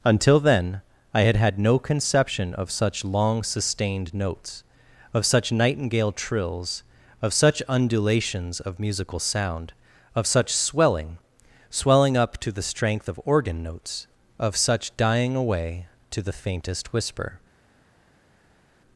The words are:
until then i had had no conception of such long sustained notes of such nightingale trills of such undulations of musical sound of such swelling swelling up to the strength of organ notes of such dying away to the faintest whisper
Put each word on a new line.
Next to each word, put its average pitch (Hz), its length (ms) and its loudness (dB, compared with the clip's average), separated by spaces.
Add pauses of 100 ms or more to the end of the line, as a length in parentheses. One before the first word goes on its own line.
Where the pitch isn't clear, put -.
until 120 360 6
then 98 420 2 (320)
i 110 80 4
had 110 140 6
had 104 240 2
no 110 180 4
conception 135 760 0
of 95 160 -6
such - 340 -2
long 107 380 0
sustained 95 680 -4
notes - 500 -6 (500)
of 107 120 2
such - 260 2
nightingale 117 600 0
trills 87 720 -4 (380)
of 110 120 -2
such - 360 4
undulations 110 920 0
of 92 180 -8
musical 98 400 -4
sound 85 540 -4 (420)
of 113 120 0
such - 260 2
swelling 87 640 0 (560)
swelling 135 440 4
up 120 200 0
to - 140 -6
the 98 100 -8
strength 107 460 -2
of 90 160 -6
organ 104 400 0
notes - 420 -10 (320)
of 110 200 -2
such - 400 0
dying 120 400 0
away 87 480 -2 (240)
to - 120 -4
the 95 120 -4
faintest - 580 -6
whisper - 480 -6 (1600)